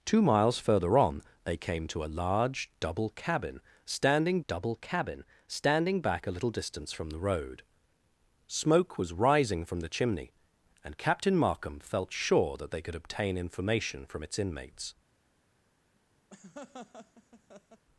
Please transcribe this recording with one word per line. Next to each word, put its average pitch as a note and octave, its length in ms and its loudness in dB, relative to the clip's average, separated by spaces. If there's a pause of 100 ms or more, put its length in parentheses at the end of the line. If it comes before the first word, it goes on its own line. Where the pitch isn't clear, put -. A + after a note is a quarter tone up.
Two A3 160 4
miles A#2 380 6
further G2 380 4
on E2 240 4 (220)
they F2 140 -4
came D#2+ 300 -4
to D#2+ 160 -6
a - 20 -6
large, F#2 640 -2 (100)
double F2+ 320 -4
cabin E2+ 480 -6 (260)
standing D#3+ 600 2
double G#2 300 -4
cabin D#2+ 460 -6 (240)
standing E3 540 2
back F2+ 260 0
a G2 60 -2
little F#2 180 -2
distance E2+ 420 -8
from E2 180 -8
the D#2 100 -6
road. D#2+ 420 -2 (880)
Smoke - 500 2
was F2 140 -4
rising G#2+ 520 4
from F2 160 -6
the D#2+ 80 -4
chimney, G2 440 -2 (520)
and D2+ 140 -12
Captain F#3 380 2
Markham D#2+ 440 0
felt - 320 -4
sure D#2 460 2
that D2 140 -8
they E2 100 -6
could E2 140 -8
obtain F#2 420 -4
information F2+ 680 -4
from - 180 -10
its - 160 -6
inmates. D2 540 -8 (3000)